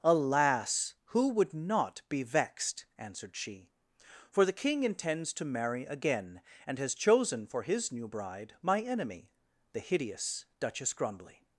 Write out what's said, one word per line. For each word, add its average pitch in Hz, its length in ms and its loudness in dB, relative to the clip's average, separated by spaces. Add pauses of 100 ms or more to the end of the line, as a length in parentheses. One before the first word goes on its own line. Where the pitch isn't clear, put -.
'Alas! 143 920 4 (100)
who 254 220 2
would 214 240 2
not 156 560 -2
be 135 160 -2
vexed?' - 640 -2 (120)
answered 104 380 -12
she, 95 340 -10 (600)
'for 196 160 6
the 185 60 2
King 285 320 0
intends 165 500 -2
to 165 100 -6
marry 123 420 -2
again, 117 540 -2 (260)
and 135 120 -4
has 135 160 -4
chosen 208 520 4
for 117 180 -4
his 226 280 -2
new 117 160 -8
bride 101 540 -8
my 190 200 2
enemy, 196 500 -6 (400)
the 110 80 -6
hideous - 680 -4 (140)
Duchess 123 340 -4
Grumbly. 98 500 -6 (160)